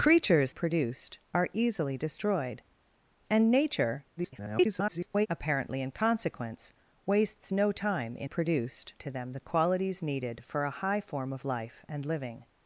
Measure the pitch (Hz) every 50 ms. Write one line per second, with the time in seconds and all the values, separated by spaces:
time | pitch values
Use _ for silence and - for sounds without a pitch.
0 | - 302 330 339 - - 180 151 135 127 - - - 165 160 165 139 117 123 -
1 | - - - - _ _ - 175 180 - - 202 233 240 214 - 151 139 135 131
2 | 160 156 - - - 208 202 165 131 123 113 123 _ _ _ _ _ _ _ _
3 | _ _ _ _ _ _ 220 220 220 226 240 262 302 302 - - 131 113 120 143
4 | - _ _ - 175 - - - 101 107 107 - 359 220 - - 196 208 - 165
5 | 180 - - 208 214 - 170 - - 156 143 139 - - 127 135 131 131 - -
6 | 214 226 233 214 - 160 - - 123 113 113 - - - - _ _ _ _ _
7 | _ - 202 208 214 208 - _ - - 190 196 202 208 202 - 202 208 196 151
8 | 120 113 120 - - - - - 165 165 165 139 117 113 - - - - - _
9 | - 147 131 131 123 127 127 135 _ - - 165 160 180 185 185 190 190 180 -
10 | 160 151 139 135 127 120 117 120 120 - - 147 143 143 131 - - 190 202 208
11 | - - - 139 131 135 135 131 - 139 127 117 113 117 - - - - 151 147
12 | 139 147 165 151 135 120 113 113 113 _ _ _ _